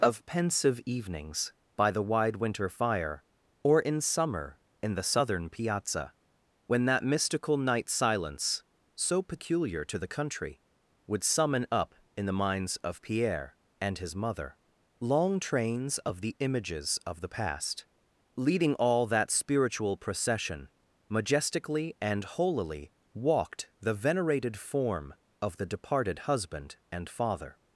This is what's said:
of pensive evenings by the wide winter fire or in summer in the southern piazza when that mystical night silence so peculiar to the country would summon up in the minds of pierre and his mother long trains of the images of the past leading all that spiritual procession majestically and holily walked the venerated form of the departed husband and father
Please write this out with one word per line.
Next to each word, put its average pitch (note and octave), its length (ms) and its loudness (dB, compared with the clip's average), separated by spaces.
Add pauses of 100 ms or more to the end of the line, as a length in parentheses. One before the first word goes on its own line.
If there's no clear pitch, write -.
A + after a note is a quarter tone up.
of A#2+ 240 2
pensive E3+ 580 2
evenings F2 680 -6 (240)
by G#2 140 6
the G2+ 100 0
wide A2 360 2
winter G#2 320 -2
fire F2+ 540 -2 (400)
or D#3 180 8
in D3+ 200 0
summer G2+ 580 -2 (220)
in G#2+ 140 0
the F#2 80 -2
southern G2 480 2
piazza G2+ 640 -4 (500)
when B2 200 4
that C3 180 4
mystical D3+ 520 2
night C3 320 2
silence F#2+ 760 0 (320)
so - 260 2
peculiar D3+ 640 -2
to - 140 -4
the - 80 -4
country C3+ 520 -4 (460)
would G2+ 180 0
summon C#3+ 480 2
up G2+ 220 0 (240)
in G#2 80 -2
the F#2+ 140 0
minds F#2+ 380 0
of - 260 -6
pierre G#2+ 520 -2 (240)
and G2 200 -4
his E2+ 160 -8
mother G2 420 -4 (420)
long E3 400 2
trains B2 600 -2
of F2+ 220 -6
the A2 180 -4
images G2+ 680 -2
of E2+ 160 -6
the F2 80 -6
past - 560 -4 (500)
leading D3+ 400 4
all A#2+ 300 4
that A2 240 2
spiritual A#2 680 2
procession F#2+ 720 -2 (400)
majestically D3 920 0
and G2+ 220 0
holily F#2+ 680 -2 (240)
walked A#2+ 680 -2
the A2 140 0
venerated C3+ 640 0
form F#2+ 560 -2 (300)
of G#2 140 -4
the F#2+ 100 -4
departed G2+ 580 -2
husband E2+ 520 -4 (140)
and F2 160 -6
father G#2 520 -4 (160)